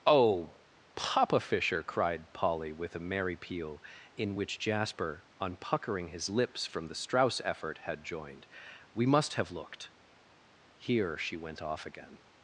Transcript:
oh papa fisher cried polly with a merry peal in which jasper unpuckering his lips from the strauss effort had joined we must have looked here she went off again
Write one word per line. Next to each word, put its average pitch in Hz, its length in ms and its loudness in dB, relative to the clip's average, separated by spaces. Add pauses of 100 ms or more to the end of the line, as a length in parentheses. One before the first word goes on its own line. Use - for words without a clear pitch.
oh 107 500 6 (380)
papa - 440 4
fisher 90 440 0
cried 85 500 0
polly 80 380 0
with 82 240 -6
a 87 120 -4
merry 92 300 0
peal 78 460 -6 (320)
in 101 220 -2
which 98 240 -2
jasper 104 640 -2 (160)
unpuckering 92 680 -2
his 85 220 -8
lips 117 360 0
from 82 220 -6
the 80 80 -10
strauss 127 500 2
effort 82 320 -4
had 76 260 -6
joined 73 420 -10 (480)
we 117 120 2
must 143 300 4
have 98 180 -2
looked - 380 -10 (840)
here 104 400 0
she - 220 -6
went 80 240 -10
off 78 240 -6
again 76 340 -14 (240)